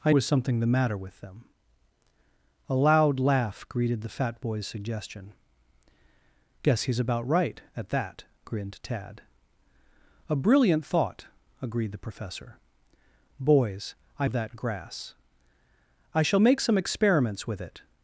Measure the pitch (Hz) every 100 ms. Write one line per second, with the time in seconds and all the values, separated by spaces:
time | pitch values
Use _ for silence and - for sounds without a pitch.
0 | 156 147 - 139 123 117 117 127 123 101
1 | 95 _ 98 98 - _ _ _ _ _
2 | _ _ _ _ _ _ - 131 147 156
3 | 156 131 131 135 113 - - 123 120 117
4 | 104 - 123 117 120 110 101 107 104 110
5 | - 101 95 - _ _ _ _ _ _
6 | _ _ _ _ _ _ 151 117 - 117
7 | 117 120 120 165 147 - - - 107 139
8 | 95 - - _ - 110 98 - - 113
9 | 98 107 _ _ _ _ _ _ _ _
10 | _ _ - 147 160 277 233 156 - 175
11 | 107 - - _ _ _ 120 117 107 104
12 | 120 - 95 - 120 117 _ _ _ _
13 | _ _ _ - 135 147 113 95 - -
14 | _ - 139 117 110 - 123 98 82 -
15 | - _ _ _ _ _ _ _ _ _
16 | _ 160 156 202 220 269 - 202 - -
17 | 208 165 120 101 - 95 87 - _ _